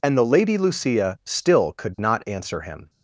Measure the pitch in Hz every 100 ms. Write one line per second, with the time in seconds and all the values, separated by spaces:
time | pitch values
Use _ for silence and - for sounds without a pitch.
0 | 143 135 117 156 214 208 185 175 135 117
1 | 95 95 - - - 160 80 - 107 92
2 | 110 113 - 98 - 82 87 76 76 _